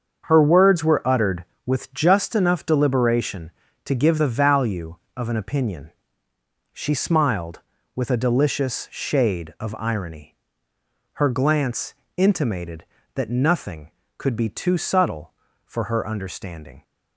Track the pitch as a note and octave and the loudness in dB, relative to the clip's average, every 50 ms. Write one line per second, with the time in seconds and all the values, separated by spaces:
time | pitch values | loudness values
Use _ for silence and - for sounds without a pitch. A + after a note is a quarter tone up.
0 | _ _ _ _ - - D#3+ D#3+ D3+ D3 E3 F3+ F#3+ G3 F#3+ E3 D#3 D#3+ D#3 - | _ _ _ _ 0 4 6 6 6 6 6 6 6 6 4 2 2 0 0 2
1 | - C3 C3 A#2 A2 G2 F2+ E2+ E2 _ _ _ _ B2+ C3 B2 - _ - - | 2 0 2 2 2 0 0 -4 -8 _ _ _ _ -4 -4 -4 -4 _ -6 0
2 | D3+ E3+ F#3+ G3+ - - - A3 F#3 F3 F3+ E3+ - - D#3+ C#3+ D3 C#3 B2+ C3 | 4 4 4 4 2 -2 0 0 2 2 0 0 0 0 2 2 4 2 2 2
3 | A#2+ A#2 A#2 A#2+ A#2 - - F2+ D#2+ D#2+ _ _ _ _ _ _ _ - C#3 A#2 | 2 4 2 2 0 -4 -8 -10 -12 -12 _ _ _ _ _ _ _ -4 -2 2
4 | C3+ D#3+ D#3+ D3+ D#3 C3 A2+ B2+ C#3+ C#3+ C#3+ C#3 C3 A2+ F#2+ F2 E2 E2 E2 _ | 2 2 4 2 0 0 2 2 2 4 4 2 2 0 -2 -4 -6 -8 -12 _
5 | _ _ _ - B2 A2+ A#2 A2 G2+ - C#3 C#3+ C3 A2 F2 D2+ D2 D2+ _ _ | _ _ _ -8 -4 -2 -2 -4 -4 -2 -2 -2 -2 -2 -4 -6 -12 -16 _ _
6 | _ _ _ _ _ _ _ _ _ _ _ _ _ _ _ - - - D3+ - | _ _ _ _ _ _ _ _ _ _ _ _ _ _ _ -8 -4 -4 -2 -4
7 | - - E3+ D#3 D3+ C3+ A2+ F#2 E2 E2+ E2+ - _ _ _ _ _ _ _ B2+ | 0 0 2 2 2 2 0 -2 -4 -8 -12 -16 _ _ _ _ _ _ _ -6
8 | B2 - C3 A2+ B2 B2 A#2+ C3 D3 C#3 - - C#3 C3 - - - - - - | -2 0 0 0 2 0 2 2 2 0 0 -2 -4 -4 -4 -8 -10 -12 -12 -12
9 | - - - C#3 B2 G#2+ F#2+ F2 E2+ D#2 - _ A2+ G#2 A2 - A2 A#2 A2+ G#2 | -6 -2 0 2 2 2 0 -2 -8 -12 -12 _ -8 -8 -8 -4 -4 -2 -2 -2
10 | F2+ E2+ D#2+ D2+ D2 _ _ _ _ _ _ _ _ _ _ _ _ _ _ _ | -4 -6 -10 -12 -16 _ _ _ _ _ _ _ _ _ _ _ _ _ _ _
11 | _ _ _ - D3 C#3 A#2+ C3 C3 D3 D#3 D3+ C#3+ B2 A#2+ - - - _ _ | _ _ _ 0 0 0 2 2 2 2 2 2 0 -2 -4 -6 -8 -10 _ _
12 | _ _ _ - F#3 G3+ F#3+ - D3+ A#2 G2 F2+ F2 E2 E2 D#2+ - _ _ _ | _ _ _ 2 2 2 2 2 -2 -2 -2 -4 -6 -8 -10 -12 -14 _ _ _
13 | _ _ _ C3+ B2 A2 A#2+ B2 C3+ D#3 F3 - - - E2+ D#2 D2+ - _ _ | _ _ _ -6 -4 -2 0 2 2 2 2 0 -2 -10 -10 -10 -12 -18 _ _
14 | _ _ _ - - C#3 A#2+ G#2+ A#2 G#2+ _ - - F3+ F#3 E3 - - - F#3 | _ _ _ -4 -4 -2 0 0 -2 -2 _ -4 -2 0 0 0 -2 0 0 0
15 | F3+ B2 E2+ D2+ D#2 - _ _ _ _ _ _ _ _ - A#2 G2+ F#2 A#2 A2+ | 0 0 -4 -8 -12 -16 _ _ _ _ _ _ _ _ -6 -6 -4 0 -2 -2
16 | - G2 A2 G#2 F#2+ F2+ - - - F#2 E2+ D#2+ D2+ C2+ B1+ C2 _ _ _ _ | -2 -2 -4 -6 -6 -8 -10 -10 -10 -10 -10 -10 -12 -14 -18 -20 _ _ _ _
17 | _ _ _ | _ _ _